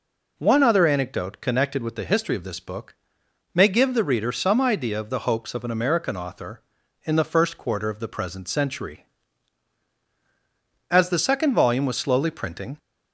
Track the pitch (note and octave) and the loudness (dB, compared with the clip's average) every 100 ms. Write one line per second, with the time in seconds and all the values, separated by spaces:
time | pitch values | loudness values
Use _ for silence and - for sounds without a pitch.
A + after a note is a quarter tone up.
0 | _ _ _ _ E3 C#4+ C4+ G3+ E3 C#3+ | _ _ _ _ 4 6 6 6 4 2
1 | C3 G#2 F#2 - - A#2+ C#3 C3+ A#2 A2+ | 0 -2 -4 -4 -2 0 0 -2 -6 -6
2 | F#2 A3 - A2 F2+ F2 - F#2 - _ | -2 -2 0 -4 -4 -10 -10 -10 -12 _
3 | _ _ _ _ _ F3 G3+ G3 C4 B3 | _ _ _ _ _ 2 4 4 2 0
4 | D#3+ A#2+ A2+ - F#3 A#3 C4 G3+ B2 G#2 | 0 0 -2 -2 0 2 0 -2 -2 -4
5 | G#2+ B2 - A2+ - A#2 A#2 A2+ B2 E3 | -4 -4 0 -2 -2 -8 -4 -2 0 -2
6 | - F#2+ F2 - F#2 A#2+ _ _ _ _ | -2 -6 -8 -10 -14 -14 _ _ _ _
7 | - D#3 D3+ E3 E3 - - G#2 G#2+ G#2 | -2 0 2 2 0 -2 -4 -2 -4 -6
8 | A2+ - F#2 F#2+ F#2 - C#3 - E2+ D2+ | -8 -6 -6 -8 -6 -2 -2 -4 -10 -12
9 | _ _ _ _ _ _ _ _ _ _ | _ _ _ _ _ _ _ _ _ _
10 | _ _ _ _ _ _ _ _ _ F3+ | _ _ _ _ _ _ _ _ _ 4
11 | F3+ E3+ - C4+ D4+ G3+ B2 B2 C#3 - | 4 0 0 2 2 4 4 4 0 -2
12 | - C3 D#3+ - F2+ E2+ G2+ C#3+ _ _ | 0 2 0 -4 -8 -6 -8 -10 _ _
13 | _ | _